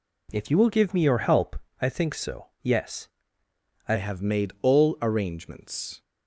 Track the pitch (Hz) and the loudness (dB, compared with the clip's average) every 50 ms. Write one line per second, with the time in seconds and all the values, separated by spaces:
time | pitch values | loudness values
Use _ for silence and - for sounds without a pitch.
0 | _ _ _ _ _ - - 107 - - 185 180 233 226 - 220 214 185 - 180 | _ _ _ _ _ -6 -6 -6 -2 0 2 4 4 4 4 2 0 2 2 2
1 | 160 143 127 110 - - 160 107 87 - - - - _ _ _ 123 127 - - | 2 2 2 2 2 2 2 2 2 0 -6 -10 -10 _ _ _ -4 -4 -2 -2
2 | - 156 - - - - 62 - - _ _ _ _ 123 120 107 - - - - | -4 -4 -4 -6 -8 -8 -8 -10 -14 _ _ _ _ 0 0 0 0 -4 -16 -16
3 | - _ _ _ _ _ _ _ _ _ _ _ _ _ _ _ _ - 113 101 | -16 _ _ _ _ _ _ _ _ _ _ _ _ _ _ _ _ -2 -2 -2
4 | 92 104 98 90 98 101 104 104 101 95 - _ - 127 135 147 156 151 - - | -2 -6 -6 -4 -2 -2 0 0 -2 -2 -6 _ 2 4 6 6 4 4 0 -2
5 | - 113 107 110 101 90 82 82 - - 76 - - - - - - - - - | -2 -2 0 0 -2 -4 -6 -8 -12 -14 -16 -18 -16 -14 -12 -12 -12 -12 -14 -18
6 | _ _ _ _ _ | _ _ _ _ _